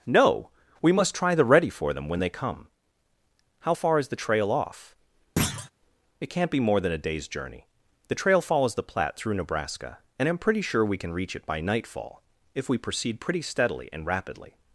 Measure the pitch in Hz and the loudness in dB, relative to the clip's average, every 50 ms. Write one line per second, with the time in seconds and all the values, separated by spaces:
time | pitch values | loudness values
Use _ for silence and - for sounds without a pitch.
0 | _ - 131 208 269 - 64 53 - - _ _ _ _ _ _ - 165 180 202 | _ 6 6 8 8 8 4 2 -6 -14 _ _ _ _ _ _ 4 4 6 6
1 | 190 - - - 180 180 175 156 135 113 135 165 175 107 - - 78 73 71 69 | 2 0 0 0 0 2 4 4 6 8 8 6 6 4 -6 -4 -4 -2 -2 -4
2 | 71 76 85 87 92 90 - - 135 120 80 - - _ _ _ _ _ _ _ | -4 -2 -2 0 0 -2 -2 -4 -6 -6 -6 -6 -14 _ _ _ _ _ _ _
3 | _ _ _ _ _ _ _ _ _ _ _ _ - 165 170 - - 165 160 151 | _ _ _ _ _ _ _ _ _ _ _ _ -2 -2 -2 0 2 2 2 2
4 | 135 - - - - - 110 110 104 101 117 143 - - - - - - - _ | 2 0 -6 -6 -2 0 2 2 2 2 0 0 -2 -4 -8 -16 -20 -20 -20 _
5 | _ _ _ _ _ _ _ - - - - - - - _ _ _ _ _ _ | _ _ _ _ _ _ _ 0 0 0 -2 -10 -14 -16 _ _ _ _ _ _
6 | _ _ _ _ 143 - - 175 180 165 - 139 120 107 104 101 87 90 82 78 | _ _ _ _ -12 -6 -2 -2 0 2 2 2 4 4 4 4 4 0 -2 -2
7 | - 80 80 78 69 - - 73 67 64 58 - _ _ _ _ _ _ _ _ | -4 -4 -4 -4 -6 -8 -8 -10 -8 -10 -14 -18 _ _ _ _ _ _ _ _
8 | _ _ 240 - - 196 190 180 - - 165 143 135 117 - - - - - - | _ _ -6 -2 2 2 2 2 2 2 2 2 2 2 0 -4 -6 -4 -2 -2
9 | 78 73 - - - 110 104 95 85 - 80 78 73 73 - - - 62 60 - | -2 -2 -4 -6 -4 -2 -2 -2 -2 -2 -4 -4 -4 -6 -10 -12 -12 -14 -14 -18
10 | _ _ _ - 131 156 175 175 - 220 220 220 185 - - 117 110 104 98 90 | _ _ _ -2 -2 -2 -2 0 0 0 0 0 -2 -2 0 0 2 2 0 -4
11 | - 87 85 90 92 85 - - _ - 78 78 80 95 107 117 - - - - | -4 -6 -6 -6 -6 -6 -8 -10 _ -6 -6 -4 -2 -2 -2 -2 -4 -8 -12 -12
12 | 55 - - - _ _ _ _ _ _ _ 135 135 - 131 113 - 104 - - | -12 -12 -16 -20 _ _ _ _ _ _ _ -8 -2 -2 -2 -2 -2 -6 -6 -4
13 | - 120 110 - - - 170 165 147 - - - 123 117 78 64 64 - - 80 | -4 -6 -6 -4 -6 -4 -4 -4 -6 -6 -2 0 0 0 -2 -6 -10 -12 -12 -8
14 | 80 82 92 95 - - - - - - _ _ _ _ | -4 -2 -2 -2 -4 -8 -14 -14 -16 -20 _ _ _ _